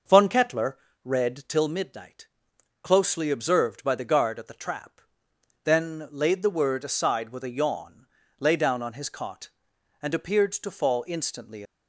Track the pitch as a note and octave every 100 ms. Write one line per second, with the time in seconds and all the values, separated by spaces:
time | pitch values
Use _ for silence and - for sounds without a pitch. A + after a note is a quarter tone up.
0 | - G3 G3+ B3 A#3+ A#2+ A#2+ - _ _
1 | B2+ C3 B2 C3 - D#3 D3+ F3 E3 G#2+
2 | F2+ - - _ _ _ _ _ - F#3+
3 | F#3 - D3+ C3 C3 F3 A#2+ G2+ C#3 B2
4 | A#2+ D3+ A2+ A2+ A2+ - - C#3+ - _
5 | _ _ _ _ _ _ - D#3+ E3 D#3
6 | D3+ C#3+ D#3 F#3 G#3 E3+ C#3 C3 C3+ -
7 | D#3+ A#2 A2+ B2 B2+ B2 D3 F#2+ D#2+ -
8 | _ _ _ _ C#3+ E3 D3 B2 A#2+ A2+
9 | C#3+ - A2+ F#2+ - _ _ _ _ _
10 | D3 D#3+ - G#3 G3+ - G3 - C#3+ B2
11 | - E3+ D3+ - G#2 G#2+ G2+ _